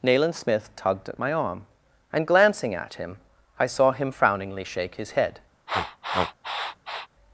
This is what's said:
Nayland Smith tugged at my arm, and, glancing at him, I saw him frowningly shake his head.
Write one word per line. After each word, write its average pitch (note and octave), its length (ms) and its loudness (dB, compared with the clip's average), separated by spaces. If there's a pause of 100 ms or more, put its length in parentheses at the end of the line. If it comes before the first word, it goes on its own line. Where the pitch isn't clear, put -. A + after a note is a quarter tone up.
Nayland C#3+ 320 4
Smith G#2+ 400 -2
tugged G2 340 -2
at - 120 -10
my C3+ 140 -2
arm, G2+ 320 -4 (480)
and, D#3 120 0
glancing F3 480 4
at - 200 -8
him, F2+ 240 -10 (400)
I C3 80 2
saw C3 260 4
him C3+ 200 -2
frowningly G2 560 0
shake F#2 320 -6
his A2 160 -10
head. A2+ 280 -2 (1900)